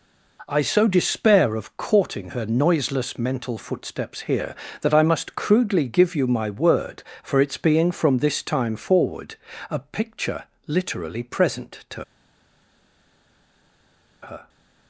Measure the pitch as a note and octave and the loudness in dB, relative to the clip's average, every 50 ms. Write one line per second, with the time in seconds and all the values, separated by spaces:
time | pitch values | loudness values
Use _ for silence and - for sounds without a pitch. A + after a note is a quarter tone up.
0 | _ _ _ _ _ _ _ _ - - C#3+ D3+ C#3 - - G#3 G#3+ A3 E3+ F3+ | _ _ _ _ _ _ _ _ -12 -2 -2 -2 0 2 2 2 2 4 2 2
1 | - - - - - A3 G#3 F#3 C#3+ A2 A2 A2 - - _ - - - - G#3 | 0 0 -8 0 4 6 6 6 4 2 0 -4 -6 -8 _ -12 -2 2 2 2
2 | F3 - - A2 F#2 F#2+ - B2 A2 G2+ A2+ B2 C#3+ E3+ F3 D3+ B2+ - C#3 C3+ | 2 2 -6 -10 -10 -6 -6 -6 -2 0 0 2 4 4 2 2 0 -2 -2 -4
3 | A#2+ - - - A#2 B2+ C3+ B2+ - - A#2 A2 - - A#2+ - - - - - | -4 -4 -6 -4 -4 -4 -4 -4 -6 -6 -8 -8 -6 -8 -8 -8 -8 -10 -6 -6
4 | A2+ - - - - - C#3 G2+ D2+ C#2 - - - - - - - D3+ D3+ D#3 | -6 -6 -8 -12 -4 -2 -2 -2 -2 -6 -8 -14 -14 -16 -14 -4 0 4 4 4
5 | D#3 D#3+ E3 - - - _ - - - G#3 A#3+ B3 G3+ G3+ F3 C#3+ B2 A2 F3 | 4 4 2 0 -2 -10 _ -10 2 4 4 4 4 2 0 0 0 2 4 4
6 | F3+ E3+ - D3+ C3 B2 B2 A2+ A2 G#2+ G2+ G#2+ D#3 F3 C#3+ - - - - - | 4 4 4 0 0 2 2 0 0 -4 -4 0 2 2 4 2 0 -6 -12 -16
7 | - - - - - - - C3+ C#3+ C#3+ - - - D#3+ D3+ D#3+ E3 F3 F3 - | -20 -20 -20 -20 -8 0 2 2 2 2 -2 -2 2 2 4 4 2 2 0 2
8 | - D3 C3 B2 C3+ D3+ - - - - D#3+ C3+ A#2+ A2+ A2 G#2+ - - F#3 F3+ | 2 2 2 4 2 0 -2 -4 -6 -2 -2 -2 0 -2 -4 -6 0 2 4 4
9 | D3 G2+ D#2 D2 D2 - - _ _ - - - - - E3 C#3 - _ - - | 4 0 -2 -10 -12 -14 -18 _ _ -18 -16 -16 -10 -8 -8 -8 -8 _ -6 -6
10 | A3+ - _ - - - E2+ D2 - _ _ _ _ - D3 F3+ F3+ - - G#2 | -6 -6 _ -6 -6 -6 -6 -6 -10 _ _ _ _ -4 -4 -4 -4 -4 -8 -6
11 | E2+ D#2+ F2+ A2+ B2 _ - - F#3 D3 - B2+ A#2+ - - - - _ - - | -6 -6 -6 -8 -10 _ 0 2 2 2 2 -6 -12 -14 -16 -20 -18 _ -12 -12
12 | D#2 _ _ _ _ _ _ _ _ _ _ _ _ _ _ _ _ _ _ _ | -12 _ _ _ _ _ _ _ _ _ _ _ _ _ _ _ _ _ _ _
13 | _ _ _ _ _ _ _ _ _ _ _ _ _ _ _ _ _ _ _ _ | _ _ _ _ _ _ _ _ _ _ _ _ _ _ _ _ _ _ _ _
14 | _ _ _ _ - - E2 - - _ _ _ _ _ _ _ _ | _ _ _ _ -18 -16 -16 -18 -18 _ _ _ _ _ _ _ _